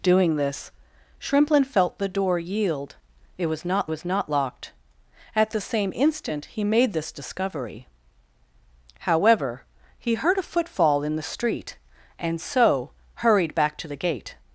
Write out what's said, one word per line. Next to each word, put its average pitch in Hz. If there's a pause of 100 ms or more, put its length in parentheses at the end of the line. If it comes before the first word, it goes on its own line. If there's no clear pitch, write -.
Doing 180
this, 143 (480)
Shrimplin 294
felt 190
the 196
door 185
yield, 170 (420)
it 185
was 160
not 180
was 156
not 185
locked; 139 (600)
at 214
the 214
same 202
instant 220
he 208
made 220
this 156
discovery, 135 (1120)
however, 165 (360)
he 233
heard 349
a 349
footfall 156
in 151
the 151
street - (420)
and 165
so, 151 (260)
hurried 196
back 151
to 156
the 143
gate. 156 (180)